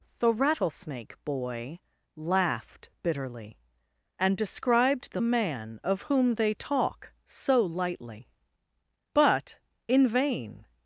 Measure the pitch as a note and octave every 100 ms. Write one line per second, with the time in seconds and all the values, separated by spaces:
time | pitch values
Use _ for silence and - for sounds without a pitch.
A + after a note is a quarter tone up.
0 | _ _ A#3 A3 C#4 D#4 F3 - - C3
1 | A2+ - - C#3 B2 A#2+ A#2+ E3+ _ _
2 | _ - D#3 F#3+ F3 A#2 - - - _
3 | F3 C#3 C3 A#2+ G#2+ - _ _ _ _
4 | _ - F#3+ F#3+ G#3+ - B3+ A#3 B3+ C4+
5 | - - A#3 A#3+ G3 B2+ A2 A2+ E3+ F#3+
6 | - C4+ B3+ A3+ G#3+ G#3+ - C#4+ F#3 -
7 | - _ - - - C4 F#3 E3 F3+ F3
8 | A#2 G#2+ - _ _ _ _ _ _ _
9 | _ D4 C#4+ C#3 - - _ _ - C4
10 | B3+ A#3+ C#4 D#3+ A2 G#2 G#2+ _